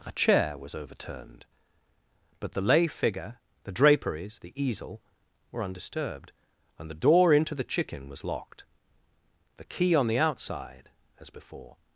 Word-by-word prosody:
A - - -9
chair 75 -1 +3
was 70 +1 -11
overturned 75 -3 -12 1.0
but - - -7
the 95 - -2
lay 155 - +5
figure, 115 -4 -3 0.3
the 100 - -9
draperies, 115 - +3
the - - -15
easel 125 -7 -4 0.5
were 115 - -4
undisturbed, 95 -2 -7 0.4
and 80 +1 -12
the 80 - -9
door 165 - +6
into 150 +1 +3
the 130 - -3
chicken 70 - -4
was 70 - -12
locked, - - -8 0.9
the - - -16
key 180 -1 +1
on 135 -6 +3
the 115 +1 +1
outside, 155 -1 -3 0.3
as - - -12
before. 65 -2 -17
115 Hz, 145 wpm, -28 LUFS, -, 1.0 s, door